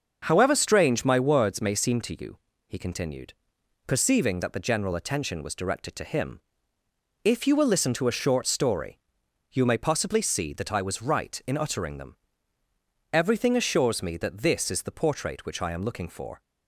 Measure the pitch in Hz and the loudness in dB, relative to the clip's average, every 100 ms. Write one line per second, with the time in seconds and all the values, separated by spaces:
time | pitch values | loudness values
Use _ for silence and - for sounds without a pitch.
0 | _ _ - 165 269 294 - 208 151 117 | _ _ 2 4 6 4 4 4 6 4
1 | 131 127 131 147 104 - 104 101 - 120 | 2 2 4 4 2 0 -2 0 0 -2
2 | - 80 57 - _ _ _ 92 92 87 | -4 -10 -10 -14 _ _ _ -8 -8 -6
3 | 82 69 64 _ _ _ _ _ - 131 | -8 -8 -14 _ _ _ _ _ -2 0
4 | - 262 127 90 90 98 87 110 98 85 | 4 4 2 0 -4 -4 -2 0 0 -2
5 | - 143 135 85 71 - 92 - - - | -4 -4 -4 -6 -8 -6 -4 -4 -8 -12
6 | 80 156 71 - _ _ _ _ _ _ | -4 -4 -4 -8 _ _ _ _ _ _
7 | _ _ 202 240 269 285 285 185 131 117 | _ _ 0 2 2 4 4 4 2 0
8 | 123 - 143 127 - - 139 90 53 - | 0 0 0 2 0 0 0 0 -4 -14
9 | _ _ _ _ _ 131 123 117 - 156 | _ _ _ _ _ 2 2 2 2 0
10 | 190 220 - - 78 69 - 101 98 - | 0 0 0 -2 -4 -6 -2 -2 -2 -4
11 | 120 143 69 - - 143 151 - 82 71 | -2 -2 -2 -10 -4 -4 -2 -4 -6 -8
12 | 67 - _ _ _ _ _ _ _ _ | -14 -18 _ _ _ _ _ _ _ _
13 | _ 160 170 226 247 247 - 175 123 107 | _ 0 2 2 2 2 2 4 4 2
14 | 90 82 101 92 120 123 - 92 - - | -4 -4 -6 0 0 0 -2 -4 -6 -2
15 | 160 139 78 67 - - 87 85 107 - | -2 0 -6 -6 -10 -6 -4 -2 -4 -6
16 | 85 - 60 - _ _ | -10 -10 -12 -12 _ _